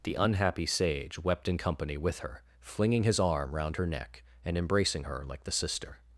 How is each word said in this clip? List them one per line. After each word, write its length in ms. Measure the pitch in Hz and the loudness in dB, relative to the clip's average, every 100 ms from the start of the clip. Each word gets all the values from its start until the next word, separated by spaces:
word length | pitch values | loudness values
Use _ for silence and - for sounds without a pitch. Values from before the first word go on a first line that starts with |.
The 120 | - | -4
unhappy 500 | 80 107 98 95 - | 0 2 4 2 0
sage 540 | 82 - 90 71 - - | -2 0 0 0 -6 -2
wept 280 | 90 87 - | 0 0 0
in 100 | 87 | 0
company 400 | 90 80 76 71 | 0 -2 -4 -2
with 220 | 87 - | -2 -2
her, 240 | - - - - | -8 -12 -18 -20
flinging 440 | - - 110 117 | -10 0 2 4
his 160 | 110 101 | 4 4
arm 340 | 92 76 67 | 4 4 0
round 240 | 78 78 | -2 -2
her 120 | 80 90 | 0 0
neck 360 | 76 - - - - | -2 -6 -16 -20 -8
and 120 | 87 87 | -2 0
embracing 460 | 87 101 95 80 | 2 2 2 -2
her 220 | 71 67 | -6 -8
like 180 | 69 64 | -8 -10
the 80 | - | -6
sister. 480 | - 80 - - - - | -4 -2 -4 -8 -14 -20